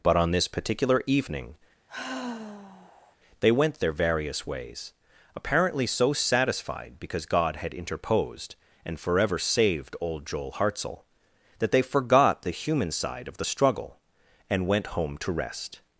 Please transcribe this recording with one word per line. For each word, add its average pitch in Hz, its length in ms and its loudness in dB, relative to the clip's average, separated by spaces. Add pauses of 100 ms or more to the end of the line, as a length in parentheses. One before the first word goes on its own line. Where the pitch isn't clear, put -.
But 85 140 6
on 85 140 4
this 87 160 2
particular 123 580 0
evening, 131 500 -2 (1800)
they 110 120 8
went 147 280 2
their 82 120 2
various 76 540 0
ways, 64 460 -10 (420)
apparently 147 520 0
so - 260 2
satisfied 123 880 -2
because 82 260 -6
God 82 300 2
had 73 180 -8
interposed 78 800 -2 (280)
and 82 160 -6
forever 90 380 2
saved 90 640 0
old 80 260 -6
Joel 69 260 -6
Hartzell, - 520 -2 (540)
that 113 140 2
they 131 100 6
forgot 127 600 4
the - 80 -2
human 120 400 -2
side - 380 -6
of - 100 -14
the - 60 -4
struggle - 580 0 (500)
and 92 180 0
went 101 200 0
home 73 320 -4
to - 120 -4
rest. - 500 -6 (180)